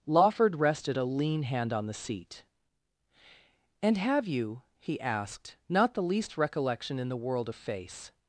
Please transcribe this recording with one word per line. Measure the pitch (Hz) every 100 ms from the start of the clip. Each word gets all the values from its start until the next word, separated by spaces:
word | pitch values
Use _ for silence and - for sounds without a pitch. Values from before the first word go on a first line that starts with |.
Lawford | - 156 202 214 220
rested | 156 151 156 - 131
a |
lean | 127 135 151 156
hand | 131 127 117
on | 110
the | 107
seat. | 104 - 101 85 - _ _ _ _ _ _ _ _ - - _ _ _ _
'And | 208 208
have | 220 285 214
you,' | 131 110 117 _ _
he | - 151
asked, | 131 107 101 - - - -
'not | 180 240
the | 226
least | 175 208 208 -
recollection | 151 156 131 117 - 135
in | 127
the | 123
world | 123 127 117
of |
face? | - - 101 90 - - _